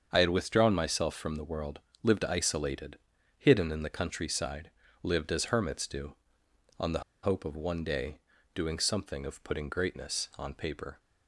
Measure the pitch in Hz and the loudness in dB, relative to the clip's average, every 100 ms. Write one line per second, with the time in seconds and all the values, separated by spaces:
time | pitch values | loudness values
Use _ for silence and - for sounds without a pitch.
0 | _ 87 87 90 - 113 110 90 80 - | _ 6 6 4 4 6 6 4 0 0
1 | 80 - 82 76 76 78 73 73 _ _ | 0 -2 -6 -4 -4 -6 -6 -8 _ _
2 | 117 101 - 90 - 78 73 69 76 - | 2 4 2 0 0 0 -2 -4 -10 -16
3 | _ _ _ _ 147 113 82 78 76 - | _ _ _ _ 6 6 4 -2 -6 -4
4 | 87 - 78 - - 73 78 _ - _ | -4 -4 -4 -2 -4 -6 -14 _ -20 _
5 | 90 85 76 82 - 117 85 - - 69 | 0 0 2 -2 2 0 0 -4 -6 -6
6 | 69 - _ _ _ _ _ - 85 80 | -10 -14 _ _ _ _ _ -6 -2 -2
7 | - _ 101 95 80 76 85 85 80 71 | -6 _ 0 0 -2 -4 -4 -2 -2 -2
8 | 67 - _ _ _ - 80 82 - 104 | -4 -10 _ _ _ -4 -2 0 0 -2
9 | - 71 69 - - - 73 87 92 - | -4 -8 -8 -10 -6 -6 -4 -2 -2 -4
10 | 67 - - - 71 69 80 69 - - | -6 -6 -6 -8 -10 -6 -6 -6 -10 -14
11 | _ _ | _ _